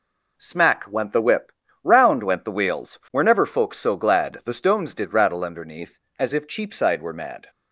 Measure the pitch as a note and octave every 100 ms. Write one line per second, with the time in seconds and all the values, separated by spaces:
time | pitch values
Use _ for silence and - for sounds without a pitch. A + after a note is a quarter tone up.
0 | _ _ _ _ - F3 E3 A2+ - G#2+
1 | G#2 A#2 A2+ G#2 - _ _ _ D#3 A#3+
2 | B3 C#3 G2 F2+ - G2 F#2+ D2+ B1 -
3 | _ C3 F#3+ A3 C#3+ C#3 A2 - B2 F#2
4 | G#2+ F#2 C#2+ - - A#2+ F#3 G#3 D3+ -
5 | F#2 G#2+ G2+ F2 F2 E2 D#2+ D#2 E2+ _
6 | _ - B2+ D3 D3+ - G#3 - G#2+ E2+
7 | E2 E2 D2 A#1 - _ _